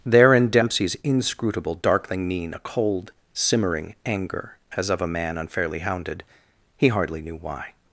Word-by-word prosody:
There 120 +2 +9
in 125 -1 +6
Dempsey's 115 0 +3
inscrutable, 125 -6 -1
darkling 95 -1 0
mien 85 -3 -5
a - - -9
cold, 100 -4 -3 0.2
simmering 95 -3 +1
anger, 100 -6 -5 0.2
as - - -1
of - - 0
a 90 - -1
man 85 -1 -4
unfairly 80 0 -3
hounded, 90 -2 -5 0.5
he 140 - +6
hardly 85 -8 -2
knew 80 +1 -11
why. - - -10
95 Hz, 150 wpm, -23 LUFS, 85-120 Hz, 0.5 s, There